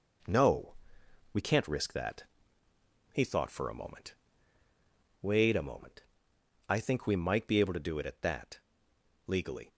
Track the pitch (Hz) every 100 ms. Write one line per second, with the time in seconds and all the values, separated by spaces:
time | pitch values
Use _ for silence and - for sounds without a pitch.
0 | _ _ - 107 135 71 - - - -
1 | - - - 104 - 147 - 73 - -
2 | 57 - - _ _ _ _ _ _ _
3 | _ - 131 87 64 - 62 55 - -
4 | - - _ _ _ _ _ _ _ _
5 | _ _ 95 107 113 101 69 50 - -
6 | _ _ _ _ _ _ - 104 110 127
7 | - 98 87 101 - 107 95 85 73 78
8 | 73 - 87 65 - - _ _ _ _
9 | _ _ - 92 76 60 -